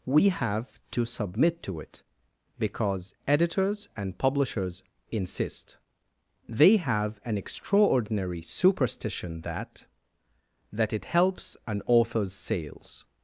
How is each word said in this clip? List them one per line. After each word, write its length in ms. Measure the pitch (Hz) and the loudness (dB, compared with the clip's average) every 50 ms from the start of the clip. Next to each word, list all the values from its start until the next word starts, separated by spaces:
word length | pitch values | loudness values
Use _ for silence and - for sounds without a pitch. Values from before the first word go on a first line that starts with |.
| _ | _
We 240 | 123 135 156 196 202 | 4 4 6 6 4
have 500 | 175 - 131 110 101 110 120 _ _ - _ _ | 2 2 -2 0 0 -2 -2 _ _ -20 _ _
to 140 | - 123 117 | -2 -2 -2
submit 560 | - - - 110 92 90 107 143 170 170 _ - | -2 -2 -6 -6 -4 0 2 2 2 2 _ -8
to 160 | - 90 78 | -6 -6 -6
it, 220 | 76 _ - - _ _ _ _ _ _ _ _ _ _ _ | -8 _ -14 -20 _ _ _ _ _ _ _ _ _ _ _
because 560 | - 113 104 - - 113 101 98 95 92 - - _ _ - | -4 -4 -4 -2 -2 -2 -2 -2 -2 -6 -10 -16 _ _ 0
editors 640 | 143 147 170 170 - 196 190 196 214 208 - _ _ - | 2 2 2 0 0 -2 0 0 -2 -6 -10 _ _ -6
and 200 | 101 95 92 _ | -4 -4 -4 _
publishers 640 | - 135 139 139 135 - - 110 95 92 90 - _ _ _ _ _ _ | 0 0 2 2 0 0 0 -2 -2 -2 -4 -8 _ _ _ _ _ _
insist. 680 | - 107 95 - - - 110 87 - - - - - _ _ _ _ _ _ _ _ _ _ _ _ _ _ - | -4 -4 -2 -2 -2 -2 -2 -4 -4 -10 -12 -14 -20 _ _ _ _ _ _ _ _ _ _ _ _ _ _ -8
They 300 | 113 113 147 190 226 202 | 4 6 8 8 8 6
have 420 | 165 139 113 107 107 107 107 - _ | 2 0 0 0 0 -2 -4 -6 _
an 100 | 120 107 | -2 -2
extraordinary 1040 | 101 - - - - - - - 202 214 - - 127 110 104 110 104 95 90 87 85 | -2 -2 -4 -8 -8 -4 0 2 4 4 4 4 0 0 0 -2 0 0 -2 -4 -6
superstition 1000 | 82 - - - - 185 185 - 135 113 - - - 107 - - - 85 82 82 | -6 -8 -4 4 4 4 4 4 -2 -2 -2 -4 -6 -6 -6 -4 -6 -6 -6 -6
that 440 | 80 85 82 90 117 _ _ - - _ _ _ _ _ _ _ _ _ _ _ _ _ _ _ _ _ | -6 -6 -4 -6 -6 _ _ -18 -18 _ _ _ _ _ _ _ _ _ _ _ _ _ _ _ _ _
that 220 | - 104 110 - 117 | -2 -2 0 0 0
it 120 | 104 - | -6 -4
helps 520 | - - 175 180 190 190 - - - - - _ | 0 2 2 2 2 0 -4 -10 -10 -10 -10 _
an 160 | - 107 101 - - | -4 -4 -4 2 4
author's 440 | 120 117 117 - - 113 104 92 | 4 4 4 4 0 -2 0 0
sales. 720 | - - - - 110 90 78 73 - - - - - - - _ _ _ | -4 -6 -2 -2 -2 -2 -2 -6 -10 -12 -14 -14 -14 -14 -16 _ _ _